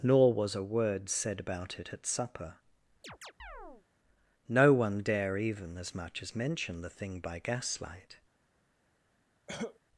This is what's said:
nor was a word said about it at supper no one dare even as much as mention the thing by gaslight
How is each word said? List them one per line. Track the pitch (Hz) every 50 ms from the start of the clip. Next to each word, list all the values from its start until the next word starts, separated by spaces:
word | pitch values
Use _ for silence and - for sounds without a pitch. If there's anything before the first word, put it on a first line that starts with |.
| -
nor | 123 135 135 131 123 113
was | 107 104 101 -
a | 101 98
word | 98 110 117 113 107 98 98 98 98
said | - - - 110 98 95
about | 92 - 92 90 90 - - -
it | 85 - -
at | - -
supper | - - - 123 - _ - 82 80 - - _ _ _ _ _ _ _ _ - - - _ - - - _ 932 740 587 480 403 330 262 208 _ _ _ _ _ _ _ _ _ _ _ _ _
no | - 113 127 139 147
one | 139 123 113 104 101 101
dare | 101 110 107 101 98 95 95
even | 101 110 113 104 101 95 82 85
as | 90 87 - -
much | 92 85 85 - -
as | - - -
mention | 110 120 143 165 - - - 87 85
the | 85 85
thing | - - 104 98 95 87
by | 82 85 85 85
gaslight | - - 120 127 - - - - - - 87 92 - _ - - _ _ _ _ _ _ _ _ _ _ _ _ _ _ _ _ _ _ _ _ _ _ _ _ _ - - - 233 - - _ _ _ _